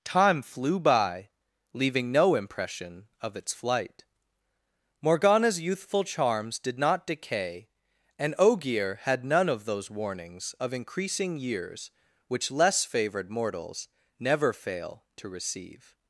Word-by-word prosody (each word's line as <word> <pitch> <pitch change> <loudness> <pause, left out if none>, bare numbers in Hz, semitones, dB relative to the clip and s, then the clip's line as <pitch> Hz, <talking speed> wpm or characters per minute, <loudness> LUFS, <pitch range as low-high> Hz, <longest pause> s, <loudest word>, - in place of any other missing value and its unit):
Time 185 -4 +5
flew 140 +9 -2
by, 95 - +3 0.4
leaving 130 -1 0
no 165 +8 +6
impression 90 -2 -7 0.2
of 110 -2 -7
its - - -4
flight. 125 0 -3 1.0
Morgana's 200 +5 +5
youthful 195 +3 -1
charms 115 - -1
did 125 -1 -5
not 175 +6 +2
decay, 95 - -5 0.5
and 150 +1 -1
Ogier 130 - +3
had 130 -2 +1
none 160 +6 +3
of 105 - -2
those 100 -2 -5
warnings 95 -4 -7
of 130 0 -4
increasing 185 +7 -3
years 125 -4 -7 0.4
which 125 0 -2
less 170 +8 +5
favored 100 -3 -2
mortals 115 +1 -5 0.3
never - - +2
fail - - -9
to - - -12
receive. 90 -2 -8
125 Hz, 125 wpm, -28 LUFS, 105-175 Hz, 1.0 s, no